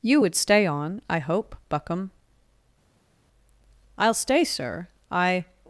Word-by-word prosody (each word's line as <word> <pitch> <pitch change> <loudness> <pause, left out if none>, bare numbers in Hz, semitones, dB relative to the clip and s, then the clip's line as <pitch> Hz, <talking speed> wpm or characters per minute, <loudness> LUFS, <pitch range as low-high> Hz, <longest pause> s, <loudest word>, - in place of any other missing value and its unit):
You 270 +6 +5
would 185 - +2
stay 205 0 +5
on, 160 - -4
I 165 - 0
hope, 170 +9 -4
Buckham." 170 +5 -5 1.9
"I'll 225 +1 +3
stay, 270 +8 +3
sir. 180 - -4 0.2
I 180 0 +1
185 Hz, 115 wpm, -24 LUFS, 170-225 Hz, 1.9 s, You